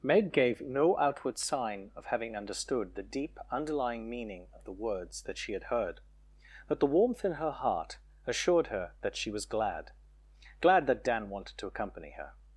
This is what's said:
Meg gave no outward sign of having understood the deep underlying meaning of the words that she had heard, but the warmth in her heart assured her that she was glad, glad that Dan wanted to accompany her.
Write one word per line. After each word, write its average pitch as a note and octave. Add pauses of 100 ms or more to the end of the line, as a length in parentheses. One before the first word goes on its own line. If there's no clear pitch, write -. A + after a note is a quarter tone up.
Meg E3+
gave B2
no C#3+
outward C#3+
sign G#2+
of -
having A2+
understood G#2
the G2
deep C#3+ (140)
underlying B2+
meaning G#2+
of -
the -
words F#2+
that -
she -
had F#2+
heard, G#2+ (680)
but D3
the D3
warmth G3+
in F3+
her D3
heart G2+ (280)
assured E3
her F#2
that G2+
she -
was G#2
glad, G2+ (680)
glad F3
that B2
Dan A2
wanted G2
to -
accompany D#2+
her. D2+ (240)